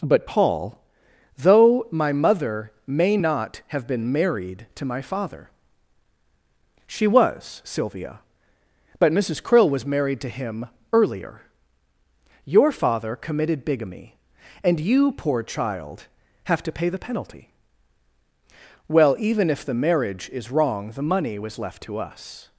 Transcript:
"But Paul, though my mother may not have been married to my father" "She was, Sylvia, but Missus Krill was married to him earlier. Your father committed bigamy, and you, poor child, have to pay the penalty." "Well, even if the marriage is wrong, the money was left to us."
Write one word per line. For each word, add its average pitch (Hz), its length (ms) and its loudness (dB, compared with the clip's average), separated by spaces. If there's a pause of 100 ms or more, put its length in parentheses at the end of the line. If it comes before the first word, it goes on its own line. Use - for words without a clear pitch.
"But 135 240 2
Paul, 104 580 0 (560)
though 226 540 6
my 156 200 0
mother 143 600 0 (160)
may 175 300 2
not 156 520 -2
have 123 200 -6
been 120 240 -2
married 110 540 -4 (100)
to 143 100 -8
my 127 160 -6
father" 170 480 -8 (1400)
"She - 220 0
was, 202 560 2
Sylvia, 98 560 -6 (800)
but 156 120 4
Missus 180 280 -2
Krill 233 280 6
was 135 180 -2
married 139 360 -2
to 123 80 -8
him 117 360 -8 (280)
earlier. 131 520 0 (1000)
Your 240 260 6
father 117 440 -2
committed 156 500 -4
bigamy, 98 500 -6 (480)
and 175 160 2
you, 262 320 2
poor 131 300 -2
child, 95 640 -8 (380)
have 175 200 -2
to 156 80 -4
pay 175 180 -4
the 180 80 -6
penalty." 117 520 -10 (1400)
"Well, 156 300 6
even 208 320 2
if 139 160 -2
the 131 80 -4
marriage 123 580 -2
is 120 200 -8
wrong, 113 400 0
the 131 100 -8
money 147 380 -2
was 107 220 -8
left 95 240 -8
to 104 140 -8
us." - 600 -12